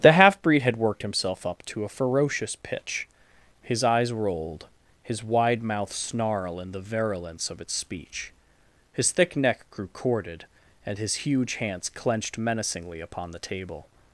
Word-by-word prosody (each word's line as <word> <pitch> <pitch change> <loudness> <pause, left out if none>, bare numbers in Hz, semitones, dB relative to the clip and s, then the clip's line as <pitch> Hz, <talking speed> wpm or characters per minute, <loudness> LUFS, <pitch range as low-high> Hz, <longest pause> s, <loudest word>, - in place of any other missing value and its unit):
The 155 - +13
half 195 +2 +10
breed 150 -6 +6
had 125 -2 +3
worked 110 -2 0
himself 95 -2 -1
up 90 - -5
to 110 - -5
a 105 - -6
ferocious 135 +2 +1
pitch. - - -5 0.5
His 120 -3 -1
eyes 120 +1 +4
rolled. 85 -8 -4 0.4
His 115 -1 -6
wide 115 +1 +3
mouth 105 -3 -3
snarl 100 -6 -2
in 90 +1 -10
the 95 - -8
virulence 95 -5 -3
of - - -12
its - - -7
speech. - - -5 0.6
His - - +4
thick 180 -3 +4
neck 130 -5 +3
grew 100 -3 -9
corded, 95 -5 -3 0.4
and 100 -1 -5
his 110 -2 0
huge 130 -4 0
hands 100 -6 -3
clenched 115 -2 -2
menacingly 100 -7 -2
upon 85 0 -9
the 85 - -13
table. 95 -3 -8
110 Hz, 160 wpm, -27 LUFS, 95-120 Hz, 0.6 s, The